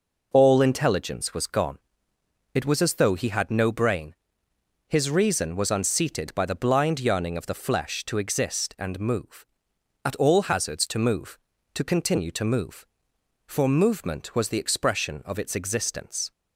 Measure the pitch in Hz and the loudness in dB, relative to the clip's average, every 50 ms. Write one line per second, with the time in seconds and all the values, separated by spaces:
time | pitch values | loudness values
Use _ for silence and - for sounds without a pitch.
0 | _ _ _ _ _ _ - 135 135 135 131 131 135 131 131 - - 135 101 87 | _ _ _ _ _ _ 6 8 8 8 8 6 6 4 2 2 0 2 0 0
1 | - - 67 60 - - - 85 - - - 110 90 71 69 - _ _ _ _ | -2 -6 -8 -6 -8 -6 -6 -6 -8 -2 0 -2 0 -2 -4 -12 _ _ _ _
2 | _ _ _ _ _ _ _ _ _ _ _ 131 - 139 147 - 175 160 - - | _ _ _ _ _ _ _ _ _ _ _ -2 0 0 2 2 2 0 2 4
3 | 156 107 92 87 - 113 98 107 98 - 107 110 113 113 110 - 117 117 101 82 | 4 4 4 2 -2 -2 0 -2 -2 0 2 2 2 2 2 0 0 0 0 -2
4 | 76 78 - _ _ _ _ _ _ _ _ _ _ _ _ _ _ _ - 156 | -6 -12 -18 _ _ _ _ _ _ _ _ _ _ _ _ _ _ _ 0 0
5 | 135 139 143 180 214 220 180 - 82 80 85 92 101 - 107 98 95 - - - | 0 2 2 2 2 2 2 0 -2 -4 -2 -2 0 0 0 0 0 -2 0 0
6 | 170 151 - - 80 78 - 101 95 87 95 - - 123 127 135 147 160 165 135 | -2 -2 -2 -6 -8 -4 -2 -4 -2 -2 -2 -2 0 2 2 4 2 2 -2 0
7 | 123 120 101 90 87 85 85 82 - - 95 - - - 127 87 76 - - - | 0 0 0 0 0 -2 -4 -6 -6 -6 -10 -6 -2 -2 -2 -2 -2 -4 -8 -8
8 | - - 120 107 101 - - - 120 - - - - - - - 98 92 92 92 | -8 -4 -4 -4 -4 -2 -2 -2 -2 -2 -2 -6 -6 -6 -6 -8 -8 -6 -6 -4
9 | 104 113 123 95 - _ - - - _ _ _ _ _ _ _ _ _ _ _ | -2 -2 -2 -4 -4 _ -20 -20 -20 _ _ _ _ _ _ _ _ _ _ _
10 | _ 135 - - 143 143 170 196 196 - - 92 - - 78 - - - - 113 | _ -6 0 2 4 4 4 4 2 2 -2 -2 -2 -4 -4 -4 -4 -2 0 0
11 | 113 123 107 80 - - - _ _ _ _ _ _ _ _ - 143 - 180 170 | 2 2 0 0 -4 -12 -20 _ _ _ _ _ _ _ _ -6 -2 0 0 0
12 | - - 185 117 85 82 - - 107 110 127 120 92 - - - - _ _ _ | 2 0 0 0 -2 -4 -4 -2 -2 0 0 0 -2 -6 -12 -20 -20 _ _ _
13 | _ _ _ _ _ _ _ _ _ _ - - 139 135 135 151 190 233 220 - | _ _ _ _ _ _ _ _ _ _ -2 0 2 4 4 4 4 2 2 0
14 | - 87 78 76 - - - 120 107 - - 107 - - - - - 131 104 - | -4 -6 -6 -6 -10 -4 -2 -2 0 0 -2 -4 -2 -2 -4 0 0 0 0 0
15 | - - 76 71 - 85 98 101 - - - 104 90 98 107 113 - - - - | -4 -6 -6 -10 -8 -8 -6 -6 -6 -4 -6 -6 -4 -4 -4 -2 -4 -4 -6 -8
16 | - - - - - - _ _ _ _ _ | -14 -10 -8 -8 -8 -8 _ _ _ _ _